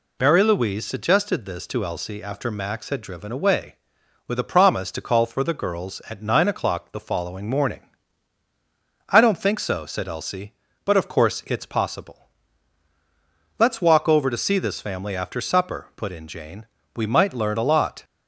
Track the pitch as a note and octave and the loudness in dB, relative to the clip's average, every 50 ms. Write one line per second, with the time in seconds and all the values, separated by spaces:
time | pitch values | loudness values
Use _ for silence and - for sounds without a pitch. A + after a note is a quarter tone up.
0 | _ _ _ _ B2+ C#3 D#3+ F3+ G#3 A3 G#3+ D3 A#2+ G#2+ F#2+ G#2 - - - A#2 | _ _ _ _ 4 4 6 6 4 4 4 2 2 0 0 -4 -4 -6 -8 -6
1 | - - F3+ G3+ - - F#3 C3+ G2+ G2 F2+ F2 - - - A#2+ G2 E2+ E2+ - | 0 2 2 2 2 -2 -4 -4 -4 -8 -8 -8 -8 -4 -4 -2 -2 -2 -4 -6
2 | - - G#2 G#2 F#2 G2+ G#2 - - A#2+ G#2+ G2+ G2 G2+ G#2+ A2+ - - C#3+ B2+ | -8 -10 -10 -8 -8 -8 -10 -6 -6 -6 -4 -4 -4 -4 -4 -6 -4 -6 -6 -6
3 | G#2+ - F#2 E2+ G2+ G#2 A#2 C#3+ F3 G3+ F3 G#2 D#2 - _ _ _ _ _ _ | -6 -10 -10 -10 -8 -8 -6 0 2 2 2 2 -2 -10 _ _ _ _ _ _
4 | _ _ _ _ _ - B2 A#2 - - - F3+ G3 F#3+ B2+ F#2+ F#2+ - - - | _ _ _ _ _ -4 -4 -4 -4 0 2 4 4 4 4 2 -4 -4 -8 -10
5 | - - B2 A#2 A#2 - - C3+ C#3+ E3 D#3+ C#3 - F#2 E2+ E2+ F2+ F#2+ - - | -2 2 2 2 2 2 -2 -2 -2 -2 -2 -4 -4 -4 -4 -4 -6 -8 -10 -12
6 | - - A#2 F#2+ G#2 G#2 A2 C3+ F3 G3+ - - - G#2 F2 E2+ _ _ - G#2+ | -12 -14 -12 -8 -2 2 2 4 2 2 -2 -2 -2 -2 -2 -2 _ _ -12 -12
7 | _ - G#2+ F2+ F2 F2 F2+ F#2+ G2+ G#2+ B2+ C#3+ C#3+ A#2+ E2+ - _ _ _ _ | _ -4 -4 -4 -2 -4 -6 -6 -6 -4 -2 0 0 -2 -4 -8 _ _ _ _
8 | _ _ _ _ _ _ _ _ _ _ _ _ _ _ _ _ _ _ _ _ | _ _ _ _ _ _ _ _ _ _ _ _ _ _ _ _ _ _ _ _
9 | _ - - G#3 A#3+ A#3 F#3+ - - G3 G#3+ - - - G#2 E2 D#2 - - - | _ 4 6 6 6 6 2 2 0 -2 -2 -2 -2 -4 -4 -4 -4 -6 -6 -6
10 | G2 F#2+ E2 D#2+ - - - F#2 G2+ G#2 _ _ _ _ _ _ _ - G#3 G3+ | -4 -4 -6 -6 -8 -8 -10 -10 -10 -12 _ _ _ _ _ _ _ 2 2 2
11 | - - - C3+ A#2 A2 - - - - B2+ - - _ - A2+ G2+ - - - | 2 2 4 4 4 4 4 -4 -6 -6 -6 -6 -6 _ 0 0 0 0 -4 -12
12 | E2+ - - _ _ _ _ _ _ _ _ _ _ _ _ _ _ _ _ _ | -14 -16 -20 _ _ _ _ _ _ _ _ _ _ _ _ _ _ _ _ _
13 | _ _ _ _ _ _ _ _ _ _ _ _ G#3+ - - - F3 E3+ D#3+ D3+ | _ _ _ _ _ _ _ _ _ _ _ _ 2 2 2 2 4 6 6 6
14 | - D#3+ D#3 D3+ C3 C3+ A#2+ A2 - - G3+ G3 C3 G#2 - - - G#2 F#2+ F#2 | 6 4 4 4 4 0 -2 -2 -2 0 0 0 0 -2 -4 -4 -8 -6 -6 -6
15 | F#2+ G#2 G2 F#2 F#2 - - B2+ - - - F3+ F3+ F#3 - C#2+ - _ _ - | -6 -4 -4 -4 -6 -4 -6 -8 -4 0 0 0 0 0 -8 -10 -10 _ _ -8
16 | A2+ G2 F2+ D#2+ D#2+ D#2 - E2+ D#2 D#2 F2+ G#2 A2 _ _ _ _ _ _ A#2 | -8 -8 -6 -10 -12 -12 -12 -12 -12 -12 -12 -14 -14 _ _ _ _ _ _ -4
17 | A2 G#2+ A#2+ D3 F#3+ F#3+ C#3 A#2+ A2 G#2 G#2 A2+ A#2 C#3 D#3 D#3 A2 E2 - - | -2 2 2 2 2 2 0 -2 -2 -2 0 0 0 2 2 2 2 0 -4 -12
18 | - _ _ _ _ | -20 _ _ _ _